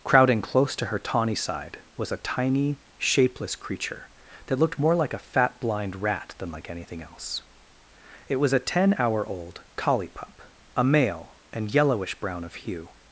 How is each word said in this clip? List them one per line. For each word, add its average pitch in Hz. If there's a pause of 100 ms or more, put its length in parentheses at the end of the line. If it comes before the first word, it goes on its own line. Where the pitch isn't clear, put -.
Crowding 131
close 139
to 110
her 107
tawny 113
side - (160)
was 110
a 95
tiny, 139 (180)
shapeless -
creature - (380)
that 175
looked 160
more 160
like 160
a 107
fat -
blind 104
rat 101
than 90
like 80
anything 85
else. - (840)
It 135
was 139
a 135
ten 196
hour 110
old 90 (120)
collie 113
pup - (340)
a 127
male, 127 (180)
and 110
yellowish 135
brown 90
of 85
hue. 85 (220)